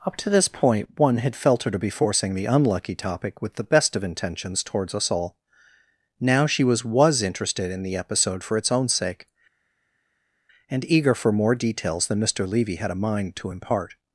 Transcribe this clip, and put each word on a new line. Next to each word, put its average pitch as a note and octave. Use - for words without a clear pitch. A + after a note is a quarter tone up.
Up -
to -
this G3
point A2+
one C3+
had A#2
felt B2+
her A2
to G2
be G2
forcing G2+
the F#2+
unlucky A#2
topic G2
with G#2+
the -
best -
of G2
intentions F#2
towards G2
us -
all; F2+
now C3
she -
was A#2+
was B2+
interested F#2+
in F#2
the F#2+
episode F#2
for A2
its -
own B2+
sake, -
and B2+
eager D3+
for A2+
more A2
details G2+
than G#2
Mister G2+
Levy G#2
had F#2
a F#2+
mind G#2
to -
impart. F#2